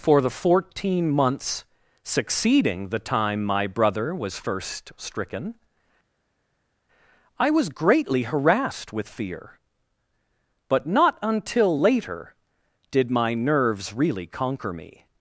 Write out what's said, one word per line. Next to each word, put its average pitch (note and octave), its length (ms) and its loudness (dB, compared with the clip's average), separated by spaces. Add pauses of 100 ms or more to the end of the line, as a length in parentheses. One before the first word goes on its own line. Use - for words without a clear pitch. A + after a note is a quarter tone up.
For D3 180 6
the B2+ 120 2
fourteen F3+ 800 0
months C#3 520 0 (400)
succeeding B2 880 0
the G#2+ 80 -4
time G#2+ 460 -2
my G2+ 240 0
brother G#2+ 480 0
was A2 200 -6
first - 640 -8
stricken, A2+ 560 -8 (1800)
I C#4+ 140 2
was C#4+ 180 2
greatly D#3 540 2
harassed D3+ 680 0
with G#2+ 160 -4
fear; - 520 -10 (1080)
but C3+ 200 0
not C#4+ 340 2
until G#3+ 580 0
later D#3 580 0 (540)
did B2+ 220 2
my A#2 240 2
nerves A#2 580 0
really A2 340 -2
conquer B2+ 440 -6
me. E2+ 360 -14 (140)